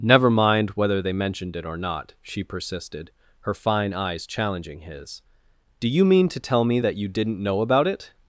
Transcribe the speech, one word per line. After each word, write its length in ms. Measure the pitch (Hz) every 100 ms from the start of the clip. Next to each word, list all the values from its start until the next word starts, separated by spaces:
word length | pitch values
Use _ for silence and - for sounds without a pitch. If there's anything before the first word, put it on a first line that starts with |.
"Never 260 | 110 127 127
mind 400 | 113 107 107 104
whether 300 | 104 104 98
they 120 | 92
mentioned 420 | 95 98 95 90
it 100 | 85
or 120 | 82 82
not," 360 | 90 78 - _
she 200 | - -
persisted, 680 | 95 92 - 90 - 78 82 _ _ _
her 120 | -
fine 400 | 101 113 107 101
eyes 320 | 95 95 85
challenging 560 | - - 104 92 80 73
his. 400 | 82 71 - - _ _ _ _ _ _
"Do 80 | 117
you 160 | 147
mean 240 | 190 190 185
to 100 | 139
tell 260 | - 120
me 140 | 117 120
that 180 | 117 92
you 120 | 101
didn't 360 | 101 110 101
know 180 | 101 98
about 240 | 113 131 165
it?" 260 | 196 - _